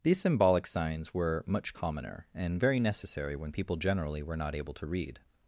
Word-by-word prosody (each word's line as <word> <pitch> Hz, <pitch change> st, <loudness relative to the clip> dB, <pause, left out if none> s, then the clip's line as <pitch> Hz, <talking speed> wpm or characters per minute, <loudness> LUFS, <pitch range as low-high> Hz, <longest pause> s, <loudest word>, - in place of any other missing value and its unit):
These 175 Hz, +3 st, +6 dB
symbolic 105 Hz, -, +6 dB
signs 80 Hz, -1 st, -1 dB
were 80 Hz, -3 st, 0 dB
much -, -, -2 dB
commoner 75 Hz, -7 st, -6 dB
and 90 Hz, -1 st, -3 dB
very 130 Hz, 0 st, +5 dB
necessary 75 Hz, -10 st, 0 dB
when 75 Hz, +1 st, -7 dB
people 90 Hz, +2 st, -3 dB
generally 80 Hz, -4 st, -1 dB
were 80 Hz, +1 st, -6 dB
not 75 Hz, -2 st, -3 dB
able 75 Hz, 0 st, -6 dB
to 75 Hz, -, -9 dB
read. 90 Hz, +1 st, -4 dB
85 Hz, 185 wpm, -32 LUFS, 75-95 Hz, -, These